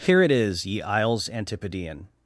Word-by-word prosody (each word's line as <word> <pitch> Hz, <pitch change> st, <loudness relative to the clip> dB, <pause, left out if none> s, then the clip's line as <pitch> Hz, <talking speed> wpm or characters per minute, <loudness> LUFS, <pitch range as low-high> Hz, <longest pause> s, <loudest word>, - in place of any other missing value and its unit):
Here 185 Hz, 0 st, +6 dB
it 170 Hz, -, +4 dB
is, 105 Hz, -9 st, +1 dB
ye 100 Hz, +2 st, -4 dB
isles 110 Hz, +1 st, 0 dB
Antipodean! 95 Hz, -8 st, -8 dB
105 Hz, 160 wpm, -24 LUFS, 95-115 Hz, -, Here